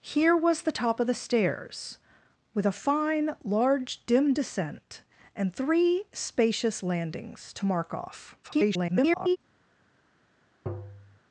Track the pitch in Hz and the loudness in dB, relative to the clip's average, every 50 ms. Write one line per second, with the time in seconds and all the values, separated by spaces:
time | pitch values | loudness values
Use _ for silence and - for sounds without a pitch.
0 | _ - - 294 311 330 349 339 311 339 330 - - 320 - - 226 233 170 - | _ -2 0 4 4 6 4 6 4 2 2 2 -2 -4 -2 0 0 0 0 2
1 | 240 233 240 - - - 247 226 202 156 - - - - - - - - - _ | 0 0 0 -2 -2 0 2 2 2 2 0 -2 -10 -14 -14 -14 -14 -14 -16 _
2 | _ _ _ _ _ _ _ _ _ _ _ 214 190 202 190 - - 277 285 302 | _ _ _ _ _ _ _ _ _ _ _ 0 0 0 -2 0 0 0 0 2
3 | 302 302 311 302 302 311 294 _ - 208 202 214 240 262 277 277 254 - - - | 0 0 0 0 0 -2 -4 _ -6 -2 0 2 4 2 2 0 -2 -6 -10 -12
4 | _ - 233 254 294 294 262 302 269 - - 202 165 147 139 - _ _ - - | _ 2 2 4 4 4 2 2 -2 -4 -4 -4 -4 -4 -8 -14 _ _ -20 -20
5 | _ _ _ _ - - _ - 196 185 - - 262 285 320 339 349 349 349 370 | _ _ _ _ -20 -18 _ -4 -4 -4 -2 -2 0 2 2 4 4 4 2 0
6 | 415 _ - - - - _ - 226 226 214 - - 226 214 - - 180 175 170 | -2 _ -10 -10 -10 -4 _ 2 2 2 2 0 -2 -2 -2 -2 -4 -2 -2 -2
7 | 165 160 156 - - - - - - - - - 202 196 185 170 165 - 175 - | -2 -4 -6 -8 -12 -12 -14 -16 -18 -16 -8 -4 -2 0 0 0 -2 -4 -6 -8
8 | - - - - - - - _ _ - - 294 202 208 190 180 180 175 175 208 | -8 -10 -14 -18 -20 -20 -20 _ _ -4 0 2 2 2 2 0 -2 0 2 2
9 | 269 320 339 - - 359 359 - _ _ _ _ _ _ _ _ _ _ _ _ | 4 4 2 2 2 0 0 0 _ _ _ _ _ _ _ _ _ _ _ _
10 | _ _ _ _ _ _ _ _ _ _ _ _ _ - - - - - - - | _ _ _ _ _ _ _ _ _ _ _ _ _ -8 -8 -8 -12 -14 -18 -20
11 | - - _ _ _ _ | -20 -20 _ _ _ _